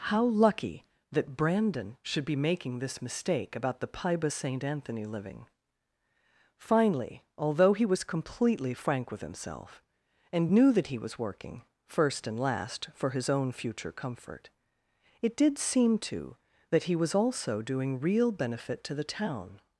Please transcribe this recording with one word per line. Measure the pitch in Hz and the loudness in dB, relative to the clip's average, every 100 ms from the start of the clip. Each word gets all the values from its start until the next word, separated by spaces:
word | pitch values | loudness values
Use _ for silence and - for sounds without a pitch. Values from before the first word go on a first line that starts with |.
How | - 214 | 2 2
lucky | 240 214 220 - 104 78 _ _ _ | 4 6 6 4 -6 -8 _ _ _
that | 151 147 131 | -2 -2 0
Brandon | 156 190 220 131 98 123 | 2 2 0 -2 -8 -12
should | - 165 | -4 -4
be | 139 | 0
making | 139 147 175 135 123 | 0 2 0 -2 -6
this | 131 - | -6 -6
mistake | 127 - - 151 - | -8 -4 0 0 -2
about | 117 131 - | -2 -2 -2
the | 127 | -8
Pybus | - 180 170 151 | -4 -2 0 0
Saint | - 139 131 | -2 -4 -2
Anthony | 139 147 - 113 | -4 -4 -6 -6
living! | 107 107 98 - - _ _ _ _ _ _ _ _ _ _ _ | -6 -8 -10 -14 -20 _ _ _ _ _ _ _ _ _ _ _
Finally, | - 226 220 147 110 - _ - | 2 4 4 2 -4 -12 _ -4
although | 151 151 185 | -2 6 6
he | 202 | 6
was | 233 185 | 2 2
completely | - 165 - - 240 226 127 | 0 -4 -6 0 2 2 -4
frank | 123 - 135 120 | -2 -2 -2 -4
with | 107 | -8
himself | - 92 - 67 - - _ _ _ _ _ | -10 -10 -10 -10 -14 -20 _ _ _ _ _
and | 170 165 | 0 4
knew | 208 269 | 8 8
that | 214 - | 6 0
he | 123 | -6
was | 110 - | -6 -6
working, | 110 - - 85 _ _ _ | -6 -6 -12 -14 _ _ _
first | - 147 - 120 | 2 2 0 -6
and | 110 | -2
last, | 135 107 101 - - | -2 -2 -4 -10 -14
for | - 139 | -4 -2
his | 127 123 | -2 0
own | 139 131 | 2 0
future | - 120 107 - | -2 -6 -6 -10
comfort, | - 131 117 - - - _ _ _ _ _ _ _ | -8 -8 -8 -12 -16 -18 _ _ _ _ _ _ _
it | 226 | -4
did | - 294 285 | 4 4 4
seem | - 262 233 214 | 0 4 4 4
to | - 87 65 - _ _ _ | 0 -6 -8 -14 _ _ _
that | 160 | 0
he | 175 170 | 2 0
was | 165 | 2
also | 196 240 247 - 107 | 2 2 -2 -4 -4
doing | 113 131 135 131 | -2 -2 -2 0
real | 156 214 240 | 2 2 2
benefit | 196 123 117 - 127 | 0 -2 -4 -6 -8
to | - | -6
the | 147 147 | -6 -6
town. | - 208 120 92 98 _ | -4 -4 -4 -8 -16 _